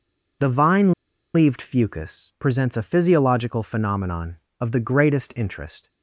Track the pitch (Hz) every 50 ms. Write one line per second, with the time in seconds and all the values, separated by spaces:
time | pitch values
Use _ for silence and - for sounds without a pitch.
0 | _ _ _ _ _ _ _ _ 139 135 123 131 147 160 185 196 202 190 175 _
1 | _ _ _ _ _ _ - 170 160 143 123 - - - - 123 113 98 - 80
2 | 78 - - - - _ _ _ - 139 120 131 131 123 - 117 107 - - 175
3 | 170 175 175 151 135 127 123 120 120 117 - 117 104 - - 110 110 104 101 98
4 | 95 90 87 85 85 85 85 _ _ _ _ _ 123 117 117 127 113 113 127 139
5 | 147 151 143 135 - - - 117 113 95 - - 71 76 - - _ _ _ _